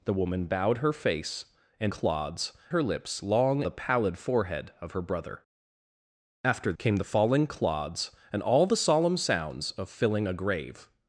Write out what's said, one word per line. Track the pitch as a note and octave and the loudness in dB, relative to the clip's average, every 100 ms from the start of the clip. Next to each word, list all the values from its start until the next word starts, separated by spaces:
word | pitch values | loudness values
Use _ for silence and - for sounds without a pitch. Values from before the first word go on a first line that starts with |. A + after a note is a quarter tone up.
The | - | 0
woman | G2 F2+ F#2 F2 | 0 0 0 -2
bowed | F#2 G2+ A#2+ | 0 2 2
her | D3+ | 0
face | D3 - D#2+ - - - _ _ _ | 0 -2 -2 -4 -10 -14 _ _ _
and | G#2+ | -4
clods | - F2+ D#2 D2+ E2+ - - - | 0 0 0 -2 -6 -10 -10 -4
her | F3 | 0
lips | B2+ D2+ - - | 0 -2 -4 -8
long | G2 A2 C3 C#3 | 0 2 4 2
the | - | -2
pallid | - - B2 G2+ F2 | -4 0 2 2 -2
forehead | - B2 F#2 D2+ B1+ _ | 0 0 0 -4 -8 _
of | E2+ | -8
her | F#2+ | -6
brother. | F2 F2 D#2 - _ _ _ _ _ _ _ _ _ _ | -4 -4 -6 -14 _ _ _ _ _ _ _ _ _ _
After | B2+ - G#2+ E2+ | -2 0 -2 0
came | A#2 G2+ | 2 2
the | |
falling | F#2 A2 A2+ C3+ D3+ | 2 2 4 4 2
clods | - F#2+ D2+ D2+ F2 - - - | 0 0 0 -4 -6 -10 -12 -6
and | G#2 | -4
all | G2+ C3 F#3+ | 2 4 4
the | A3+ | 2
solemn | - D#3 F3 F3 | 4 4 4 0
sounds | - F#2 D#2 B1+ - | 0 0 0 -6 -10
of | - F#2+ | -8 -10
filling | - A#2 G#2+ G2+ | 0 0 2 0
a | |
grave. | F2+ F#2+ F2+ C2 - - _ | -2 -2 -2 -4 -14 -20 _